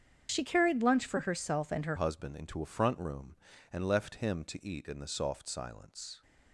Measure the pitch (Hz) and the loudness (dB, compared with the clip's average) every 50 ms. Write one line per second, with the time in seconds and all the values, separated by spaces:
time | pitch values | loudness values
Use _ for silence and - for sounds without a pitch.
0 | _ _ _ _ _ - - - 269 - - 349 339 349 330 240 226 240 262 254 | _ _ _ _ _ -4 -2 -2 -2 2 4 6 6 6 4 6 6 6 6 6
1 | - - - 185 - 190 175 - - - 151 151 151 - 151 147 147 160 156 - | 4 0 -2 -2 0 0 -2 -2 0 0 0 0 0 0 -2 -2 0 -2 0 2
2 | 82 80 78 - - 71 71 76 78 - - 80 78 - - - 110 120 123 - | 0 0 0 -2 -8 -10 -8 -10 -10 -6 -4 -4 -6 -4 0 2 2 2 2 0
3 | 90 80 71 69 69 67 - _ - - - - - _ - 87 92 95 101 104 | -4 -4 -4 -6 -10 -14 -18 _ -20 -20 -20 -20 -16 _ -4 -2 2 4 4 4
4 | - - - - 117 110 95 82 78 - - - - 101 90 71 - - 73 71 | 2 -2 -6 -2 0 0 0 0 -4 -8 -10 -10 -8 -6 -8 -6 -6 -8 -8 -8
5 | 71 76 - - 80 69 69 - - - - - 62 60 55 52 50 - _ - | -6 -6 -2 0 0 0 0 -4 -8 -8 -8 -6 -8 -8 -10 -14 -16 -18 _ -14
6 | - - - - _ _ _ - _ _ | -14 -14 -14 -16 _ _ _ -20 _ _